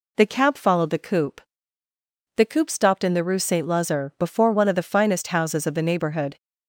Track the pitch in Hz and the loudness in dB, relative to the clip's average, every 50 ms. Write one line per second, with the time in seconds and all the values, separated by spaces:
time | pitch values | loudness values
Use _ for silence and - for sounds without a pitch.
0 | _ _ _ - 214 208 - 247 269 285 277 - - 202 180 170 165 156 170 156 | _ _ _ 0 0 0 2 0 0 0 0 0 0 0 2 2 0 -2 -4 -6
1 | - - 208 175 147 135 _ - _ _ _ _ _ _ _ _ _ _ _ _ | -4 -2 -2 -2 -2 -2 _ -14 _ _ _ _ _ _ _ _ _ _ _ _
2 | _ _ _ _ _ _ _ - 226 _ - 311 320 - - - 220 196 190 _ | _ _ _ _ _ _ _ 0 0 _ 2 -2 -2 -2 -2 2 2 2 2 _
3 | - 180 175 175 170 180 190 190 - - 185 170 139 160 170 170 170 - 160 143 | 0 0 0 0 0 -2 -2 -2 -2 -2 -2 -2 0 -2 -2 -2 -2 -2 -2 -4
4 | 139 143 _ _ 180 170 - - 226 226 214 208 208 202 180 185 170 - - 202 | -4 -6 _ _ -6 -4 2 2 2 2 4 2 2 2 0 -2 -4 0 0 2
5 | 214 214 185 175 - - 185 170 160 160 - 156 - 165 147 165 160 165 175 170 | 2 2 0 -2 -4 -4 -2 -2 -2 0 -2 -2 -2 -2 -4 -2 -2 -2 -2 -2
6 | 165 151 151 165 143 139 139 _ _ _ _ _ _ | -4 -4 -4 -4 -6 -6 -8 _ _ _ _ _ _